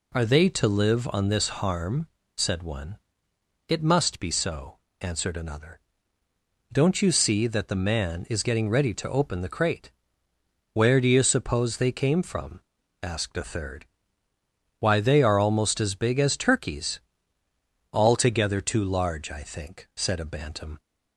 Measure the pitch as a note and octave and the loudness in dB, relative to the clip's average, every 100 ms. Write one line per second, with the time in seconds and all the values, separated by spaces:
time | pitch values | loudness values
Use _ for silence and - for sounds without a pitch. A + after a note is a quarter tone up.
0 | _ B2+ A2 C#3+ F#3 - A#2 G2+ G#2 A#2+ | _ -2 2 4 4 2 2 2 2 2
1 | A#2+ G#2 G2 G#2 - - G2 F2 E2+ C#3 | -2 -2 0 0 -2 -2 -4 -2 -4 -4
2 | E3 _ _ - - E2+ E2+ C#2 D2+ G#2 | -6 _ _ -6 -4 -4 -6 -10 -10 -14
3 | _ _ _ _ _ _ _ D#3+ D#3 F3 | _ _ _ _ _ _ _ -2 2 2
4 | - - F2+ - F#2+ D2+ - - _ _ | 2 -4 -6 -4 -4 -6 -12 -20 _ _
5 | F#2 E2 F#2+ E2+ D#2+ D2 D#2 E2+ _ _ | -6 -4 -4 -6 -10 -12 -14 -20 _ _
6 | _ _ _ _ _ _ _ - E3+ - | _ _ _ _ _ _ _ 2 2 4
7 | G3 - - G#2 A#2 A2 - F#2+ F#2+ A2+ | 2 2 2 2 0 -2 -2 -2 0 0
8 | F2+ E2+ - A2 - A2+ G#2+ A#2+ C#3 F2+ | -2 -6 -6 -4 -2 -2 0 0 0 -4
9 | - C3 C#3+ F2+ F2+ - E3+ - - _ | -4 -2 -2 -4 -6 -2 -2 -2 -10 _
10 | _ _ _ _ _ _ _ A2 A2+ C3 | _ _ _ _ _ _ _ 2 4 6
11 | B2 C3 B2+ B2+ - A#2+ A#2+ - B2+ - | 6 4 4 0 0 0 0 0 -2 0
12 | C3+ E3 F3 F2 - F#2 _ _ _ _ | 0 0 -2 -8 -10 -16 _ _ _ _
13 | F#2 D#2+ - F2+ - F2 C#2+ C#2 - _ | -8 -8 -6 -8 -6 -8 -8 -12 -20 _
14 | _ _ _ _ _ _ _ _ A2 G#2 | _ _ _ _ _ _ _ _ 2 2
15 | G#2+ D3 A#2+ G2+ G#2 G#2+ G#2+ - G#2+ G2 | 4 4 6 4 4 2 0 0 -2 -2
16 | A#2 B2+ C#3+ - - C4 - F2 - - | -2 2 0 0 0 0 -2 -8 -8 -10
17 | _ _ _ _ _ _ _ _ _ G#2+ | _ _ _ _ _ _ _ _ _ 2
18 | A2 A#2+ B2 A2 G#2 G2 - A2+ G2 F#2 | 4 4 2 2 0 0 0 0 0 0
19 | F2+ D#2+ - D2+ D2 - D2 - - - | -2 -4 -10 -14 -12 -12 -14 -18 -20 -8
20 | - E2+ D#2+ D#2 D#2 - D#2 D2+ _ _ | -4 -4 -6 -8 -10 -12 -12 -14 _ _
21 | _ | _